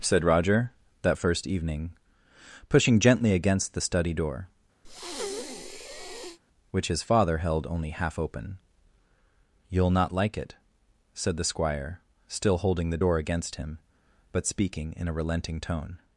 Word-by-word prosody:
said - - +4
Roger, 100 +9 +4 0.3
that - - +3
first 85 -1 0
evening, 80 -3 -4 0.8
pushing 130 -6 +7
gently 115 -2 +6
against 95 +1 +1
the - - -3
study 85 -2 +1
door, 85 +3 -4 2.2
which 95 0 -1
his 80 -3 0
father 105 -9 +4
held 80 -3 -1
only 80 -2 -5
half - - -4
open. 95 0 -7 1.1
"You'll 90 0 +3
not 90 -1 +2
like 100 +3 0
it," - - -8 0.6
said - - -2
the - - -4
squire, 80 +2 -2 0.3
still 95 -5 +1
holding 90 -4 0
the 85 +3 -2
door 90 -3 +3
against 85 +2 -3
him, 75 +1 -10 0.5
but - - -2
speaking 80 -6 -2
in 85 -2 -6
a 85 - -3
relenting 80 +1 -4
tone. 85 +1 -7
85 Hz, 135 wpm, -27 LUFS, 80-95 Hz, 2.2 s, pushing